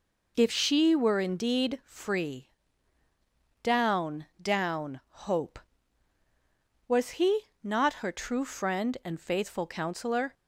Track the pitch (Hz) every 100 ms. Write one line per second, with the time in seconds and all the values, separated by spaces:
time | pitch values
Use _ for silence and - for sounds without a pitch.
0 | _ _ _ - 233 - - 294 320 320
1 | 226 202 185 180 233 247 254 262 _ -
2 | - 196 156 131 - _ _ _ _ _
3 | _ _ _ _ _ _ 233 240 233 190
4 | 160 151 156 _ 180 202 180 160 147 131
5 | _ - - 175 143 - _ _ _ _
6 | _ _ _ _ _ _ _ _ - 247
7 | 247 - 359 415 - _ 202 214 285 -
8 | 202 - - 247 269 - 190 185 233 254
9 | 175 165 - 180 208 - 165 - 165 180
10 | 240 240 262 _